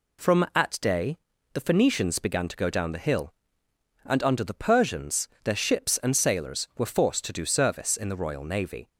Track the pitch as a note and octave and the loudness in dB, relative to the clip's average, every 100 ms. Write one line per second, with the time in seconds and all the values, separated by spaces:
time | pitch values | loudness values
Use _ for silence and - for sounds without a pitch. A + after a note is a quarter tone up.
0 | _ _ - F3+ F3 E3 - - A2 F2 | _ _ 2 4 4 0 0 -2 0 0
1 | G2+ D#3+ _ _ _ - - E3+ C4 - | -2 -6 _ _ _ -6 2 4 4 4
2 | F#2 - G2 F2+ F2 - F2 F#2 E2+ D#2+ | -2 0 -2 -2 -4 -2 -2 0 -2 -4
3 | - A2+ D2 _ _ _ _ _ _ _ | -2 -2 -4 _ _ _ _ _ _ _
4 | - C3+ C3+ B2+ G#2+ - - A#3+ G#3 D#2 | -2 0 2 0 -2 -2 4 4 4 -2
5 | D2 - - _ - G2+ - E3 - - | -4 -4 -4 _ -4 -2 0 0 0 -2
6 | B2+ C3 C3+ F#2+ C2+ C#2 - - A#2 - | 0 2 2 0 -4 -8 -8 -4 -2 2
7 | B2 - - - D#2+ - C3 - - - | 2 0 -8 -6 -2 2 2 0 -4 -4
8 | G2+ F#2 E2 C#2+ D2+ G2+ F2+ B1 A#1+ | -4 -4 -4 -4 -4 -4 -4 -8 -14